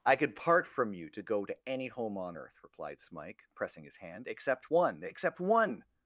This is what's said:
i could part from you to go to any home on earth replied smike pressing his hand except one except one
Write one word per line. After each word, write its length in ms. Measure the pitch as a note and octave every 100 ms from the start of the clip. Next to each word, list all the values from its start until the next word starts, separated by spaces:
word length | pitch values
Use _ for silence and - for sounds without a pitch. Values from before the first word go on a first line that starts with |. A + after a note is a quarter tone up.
i 120 | -
could 200 | C3+ D3+
part 300 | G2+ - E3
from 300 | - - A2+
you 140 | F#2 D#2
to 100 | -
go 240 | F#2 G#2
to 100 | G2 G2 -
any 200 | C3 B2+
home 300 | B2 A2 G2
on 180 | F2+
earth 300 | D#2+ B1+ _
replied 360 | - - D2+ D2
smike 420 | - E2 D#2 - _
pressing 300 | - F#2+ E2+
his 140 | D2 -
hand 300 | F2+ F2+ B2
except 440 | G#2+ - B2+ -
one 340 | E3 E3 D#2+
except 380 | F2 - E3+ -
one 440 | F3+ A3+ G#3 A2+ - _